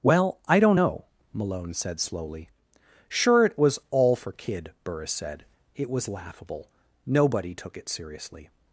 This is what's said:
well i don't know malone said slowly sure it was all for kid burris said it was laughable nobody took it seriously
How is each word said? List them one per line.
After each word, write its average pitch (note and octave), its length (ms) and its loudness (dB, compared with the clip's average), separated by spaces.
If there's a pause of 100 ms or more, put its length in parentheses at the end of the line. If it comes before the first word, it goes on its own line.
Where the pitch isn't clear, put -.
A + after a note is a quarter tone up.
well F3+ 440 2
i F3 120 6
don't G#3 180 6
know C#3 300 2 (280)
malone F#2 400 -6
said E2+ 260 -8
slowly D#2+ 500 -8 (600)
sure A#3+ 360 4
it - 120 -2
was C#3+ 220 4 (120)
all B2+ 240 4
for - 160 -12
kid F2 400 -8 (120)
burris D#2+ 280 -8
said D2+ 340 -10 (300)
it C3 140 -6
was B2+ 180 -4
laughable E2+ 640 -12 (360)
nobody B2+ 500 2
took - 220 -14
it - 120 -14
seriously D#2 600 -14 (240)